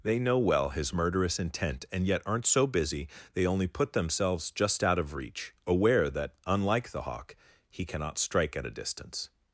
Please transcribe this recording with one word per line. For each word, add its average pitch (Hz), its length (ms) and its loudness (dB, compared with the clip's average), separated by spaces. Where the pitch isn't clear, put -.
They 113 160 0
know 123 200 2
well 76 300 4
his 76 240 -4
murderous 87 460 2
intent, 80 520 -4
and 92 160 0
yet 95 180 0
aren't 113 200 -2
so 135 220 4
busy 76 400 -2
they 92 120 2
only 92 220 2
put - 260 -2
themselves 90 580 0
just - 320 0
out 90 160 4
of 73 140 -4
reach, 65 400 -10
aware 92 420 4
that, 71 240 -4
unlike 101 460 0
the 65 120 -6
hawk, - 340 -10
he - 160 -8
cannot 76 320 -6
strike - 380 0
at 64 100 -6
a 57 40 -6
distance. - 600 -10